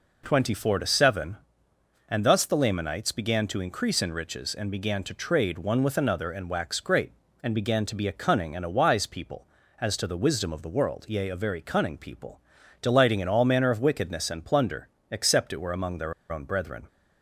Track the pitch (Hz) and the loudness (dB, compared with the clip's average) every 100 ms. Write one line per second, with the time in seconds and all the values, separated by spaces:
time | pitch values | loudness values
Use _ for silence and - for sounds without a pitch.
0 | _ _ - 143 123 110 110 98 87 - | _ _ 2 2 4 0 2 2 2 6
1 | 139 98 78 104 _ _ _ _ _ _ | 6 4 -6 -10 _ _ _ _ _ _
2 | _ 107 107 190 - 156 123 90 80 85 | _ 2 4 4 4 2 2 0 -2 -4
3 | 110 - 107 113 104 104 90 - 240 180 | -6 -4 0 0 0 -4 -6 -4 -2 0
4 | 90 82 80 - 65 - 101 98 104 101 | -2 -4 -8 -8 -8 -6 -6 -4 -2 -4
5 | 92 - - 170 98 82 95 120 139 139 | -6 -10 0 2 2 -2 0 2 2 2
6 | 135 87 85 90 87 87 85 - - 175 | 0 0 -2 -6 -4 -4 -4 -8 0 0
7 | 85 _ _ _ 127 110 104 110 104 104 | 0 _ _ _ -2 -2 0 0 -2 -2
8 | 101 - - 139 82 80 87 101 160 113 | -4 -2 0 0 0 -6 -4 2 4 2
9 | - 95 82 69 _ _ _ _ 113 - | 0 -8 -12 -14 _ _ _ _ -4 -2
10 | 90 87 135 127 95 78 82 107 110 50 | -4 0 2 2 -4 -6 -4 -2 -2 -2
11 | - 107 95 90 107 87 - 202 120 73 | -6 -4 -4 -4 -4 -4 -2 -2 -2 -6
12 | - 60 - - _ _ - _ 123 127 | -14 -14 -16 -18 _ _ -20 _ 4 6
13 | 127 104 90 110 123 127 131 110 143 147 | 6 4 2 4 6 4 4 2 2 0
14 | 90 82 - 82 - 143 113 65 - _ | -4 -4 -6 -6 0 2 2 -4 -12 _
15 | _ 110 - 135 - 73 87 90 92 87 | _ -2 2 2 0 -6 -4 -4 -4 -4
16 | 80 82 - 80 71 95 78 58 - _ | -6 -8 -8 -8 -2 -4 -4 -12 -14 _
17 | _ _ | _ _